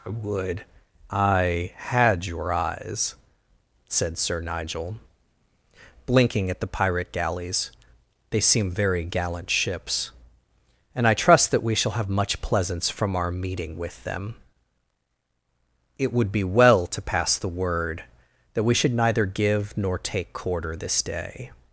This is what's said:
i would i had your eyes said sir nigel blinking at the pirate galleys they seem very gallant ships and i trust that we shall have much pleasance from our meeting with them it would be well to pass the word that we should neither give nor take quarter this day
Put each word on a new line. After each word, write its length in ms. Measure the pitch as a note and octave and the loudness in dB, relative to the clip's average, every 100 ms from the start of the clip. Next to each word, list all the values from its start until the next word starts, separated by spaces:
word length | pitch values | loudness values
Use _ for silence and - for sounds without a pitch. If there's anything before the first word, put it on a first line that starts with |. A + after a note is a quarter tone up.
i 40 | G#2 | -8
would 560 | A2 G#2 G2+ F#2 F2+ - - _ _ - | -8 -4 -2 -2 -6 -8 -20 _ _ -6
i 600 | G2+ G2 F#2+ F2+ E2+ F2 | 2 4 4 2 0 -4
had 500 | - - B2 A#2 F#2 | -10 -2 4 4 4
your 280 | F2+ E2+ E2 | -4 -6 -2
eyes 640 | E2+ E2 E2+ F#2+ G#2 - - _ _ _ _ _ _ _ | -2 -2 -6 -8 -6 -6 -6 _ _ _ _ _ _ _
said 280 | - E2+ E2+ | -2 -2 -2
sir 240 | - E2+ | -2 -2
nigel 600 | E2+ E2 E2 E2 F2 A2 - _ _ _ _ _ _ - - - - | -4 -6 -6 -8 -8 -10 -16 _ _ _ _ _ _ -20 -20 -14 2
blinking 440 | B2 A2+ G#2+ F#2 | 4 4 2 -2
at 100 | F2+ | -2
the 80 | G2 | -6
pirate 420 | - F#2+ F2+ F2 | 0 0 0 -4
galleys 640 | F2 E2+ F2 F2 - - - - - _ _ _ | -4 -4 -4 -4 -4 -4 -12 -20 -20 _ _ _
they 80 | G#2+ | 2
seem 340 | - A#2 F#2+ | 4 2 0
very 300 | F2 G2+ F2+ | 0 0 0
gallant 480 | E2+ F2+ F2 F2 D#2+ | -2 -2 -2 -6 -4
ships 600 | - - F2 - - - - - _ _ _ _ _ _ | -2 -2 -6 -4 -6 -6 -12 -20 _ _ _ _ _ _
and 100 | B2+ | 0
i 100 | A2+ | 2
trust 360 | G#2+ - E3+ - | 4 6 6 6
that 140 | B2 | 2
we 100 | A2+ | 2
shall 180 | A2 A2 | 0 0
have 160 | G#2 G2 | -2 -2
much 320 | G2 G2 - | 0 0 -4
pleasance 480 | - G#2 F2+ E2+ - | 0 0 0 -2 -4
from 280 | - G2+ F#2 | -2 -2 0
our 160 | F2 | -2
meeting 440 | F2+ F#2 F#2+ D#2+ E2+ | -4 -4 -6 -6 -6
with 240 | E2+ - | -8 -8
them 320 | - F2+ G2+ - - _ _ _ _ _ _ _ _ _ _ _ _ _ _ - | -8 -6 -8 -12 -20 _ _ _ _ _ _ _ _ _ _ _ _ _ _ -4
it 160 | C3 | 0
would 180 | A#2+ G#2+ | 2 2
be 140 | G#2+ | 0
well 420 | F#2 G#2 B2 G#2 F2 | 2 8 8 8 4
to 140 | - | -6
pass 360 | - F2+ E2+ - | -2 0 0 -2
the 120 | F#2+ | -2
word 560 | E2+ F2+ E2+ E2 E2 - _ _ _ _ | -4 -2 -2 -4 -6 -12 _ _ _ _
that 100 | - | -2
we 120 | A2 | 2
should 200 | A#2 D3 | 2 2
neither 300 | A#2+ A#2 A2+ | 2 2 2
give 520 | G2 F#2+ G#2 G#2 G#2 - | 0 2 2 2 -2 -2
nor 220 | F#2+ A2 | -2 -2
take 340 | - G2 E2+ | -2 -4 -4
quarter 440 | - F#2 F2 E2 D#2+ | -6 -4 -2 -4 -6
this 260 | F#2 - | -2 -2
day 480 | - E2+ F#2 - B2 - _ | -2 -6 -8 -12 -14 -16 _